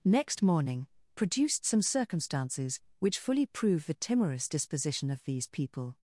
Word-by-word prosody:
Next 230 +7 +3
morning 140 -9 +2 0.3
produced 265 - +2
some 220 -2 +4
circumstances 140 - -1 0.2
which 195 +1 +1
fully 270 +2 +2
prove 190 - 0
the 160 - -2
timorous 155 - 0
disposition 145 -1 -1
of 135 -1 -6
these 130 -3 -3
people. 130 -3 -6
155 Hz, 135 wpm, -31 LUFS, 135-215 Hz, 0.3 s, some